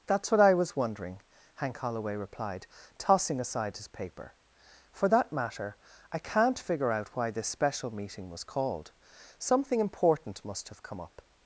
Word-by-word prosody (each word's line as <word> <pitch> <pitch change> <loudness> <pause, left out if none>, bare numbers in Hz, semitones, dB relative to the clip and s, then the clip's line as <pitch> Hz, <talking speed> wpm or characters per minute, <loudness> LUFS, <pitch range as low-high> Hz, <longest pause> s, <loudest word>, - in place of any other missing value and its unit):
"That's 200 +2 +1
what 220 - +6
I 200 -2 +11
was 180 -1 +1
wondering," 105 -8 -4 0.3
Hank 135 -4 -5
Holloway 110 -4 -4
replied, 100 -2 -7 0.3
tossing 190 -7 +4
aside 110 -5 -3
his 105 - -11
paper. 90 - -11 0.6
"For 195 - +2
that 230 +4 +5
matter, 110 -7 -4 0.3
I 165 - -3
can't 225 +9 +3
figure 140 -9 0
out 105 -2 -3
why 120 -2 -1
this 110 -1 -4
special 140 -4 0
meeting 100 -3 -10
was 85 +1 -9
called. 130 - -4 0.5
Something 255 -2 +2
important 160 - +1
must - - -7
have - - -19
come - - -11
up." - - -14
125 Hz, 160 wpm, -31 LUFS, -, 0.6 s, I